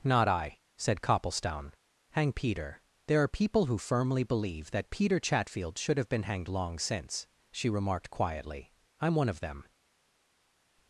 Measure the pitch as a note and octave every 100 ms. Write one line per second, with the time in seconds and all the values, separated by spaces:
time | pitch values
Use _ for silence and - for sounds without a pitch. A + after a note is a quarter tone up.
0 | C3+ B2+ G#2 F2+ D#2 - _ - - G#2+
1 | - G#2+ F2 - F#2 D2 C#2+ - _ _
2 | _ - D3 - B2+ F2+ C#2+ - _ _
3 | - D3+ C#3+ - G#3 A3+ D3+ A2 - B2
4 | B2+ C3 B2+ A#2 G#2 D#2+ D2+ G#2 - -
5 | G3+ F#3+ - C3 G2+ G#2+ E2+ - - C#3+
6 | A#2+ A#2 G#2 G2 F2 F#2+ F2 E2+ - G#2+
7 | - - - _ _ - B2 G#2 G2 F2+
8 | - - F#2 D#2 D2+ C#2+ - _ _ _
9 | D#3+ D#3 B2+ E2 D#2+ C#2 - _ _ _
10 | _ _ _ _ _ _ _ _